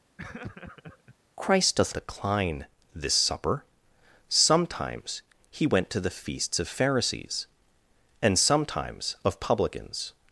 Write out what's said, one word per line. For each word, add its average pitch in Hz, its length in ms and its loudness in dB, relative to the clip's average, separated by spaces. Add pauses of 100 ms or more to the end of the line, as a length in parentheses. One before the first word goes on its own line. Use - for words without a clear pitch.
(1400)
Christ - 380 4
doth - 200 2
decline 98 720 -2 (300)
this 73 180 -4
supper; - 520 0 (640)
sometimes - 920 0 (300)
He - 160 0
went 95 240 2
to 101 100 0
the 90 100 0
feasts - 480 -6
of 85 100 -2
Pharisees, - 760 -2 (760)
and 98 180 6
sometimes 69 840 0
of 95 140 2
Publicans. 82 760 -2 (180)